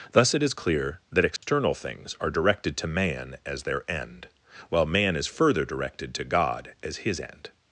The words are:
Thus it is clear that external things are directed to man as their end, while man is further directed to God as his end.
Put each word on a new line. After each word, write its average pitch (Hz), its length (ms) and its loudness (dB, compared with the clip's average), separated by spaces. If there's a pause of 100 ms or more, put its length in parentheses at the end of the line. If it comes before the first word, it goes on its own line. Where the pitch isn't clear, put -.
(100)
Thus 123 220 6
it 147 100 4
is 139 100 2
clear 73 500 0 (100)
that 87 140 4
external 127 480 0
things - 460 -10
are 80 100 -2
directed 82 480 2
to 85 100 -4
man 71 560 -2
as 69 200 -8
their 69 260 -4
end, 60 380 -8 (420)
while 82 160 4
man 92 300 2
is 69 100 -2
further 78 400 2
directed 67 500 -6
to 71 80 -6
God 65 500 0 (100)
as 85 140 -6
his 90 220 -4
end. - 300 -14 (220)